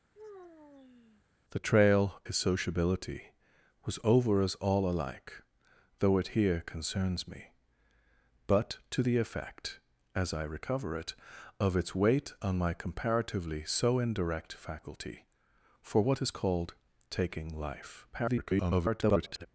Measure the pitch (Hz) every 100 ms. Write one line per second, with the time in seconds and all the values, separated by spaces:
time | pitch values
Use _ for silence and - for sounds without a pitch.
0 | _ 403 427 392 349 320 294 277 262 247
1 | 226 214 _ _ _ 101 - 110 104 101
2 | 98 - - - 98 92 - 87 85 92
3 | - 67 - _ _ _ _ _ - -
4 | 110 123 120 98 95 - 98 98 95 87
5 | 67 - - - _ _ _ _ _ _
6 | 98 98 87 113 101 85 - 82 - 95
7 | 92 90 - - - _ _ _ _ _
8 | _ _ _ _ - 101 - - _ -
9 | 123 120 113 - - - - - _ _
10 | _ 95 90 78 78 78 - 135 98 80
11 | - - - - - _ 98 90 - 92
12 | 104 139 - - 98 92 87 82 90 -
13 | 117 117 110 101 85 78 76 - 120 127
14 | 120 104 85 80 - - - 78 - 73
15 | - - _ _ _ _ _ _ - 113
16 | 113 135 131 - 98 90 85 - _ _
17 | _ - 87 - 80 78 73 65 - -
18 | - - 117 120 - 95 92 95 85 110
19 | 107 98 - - -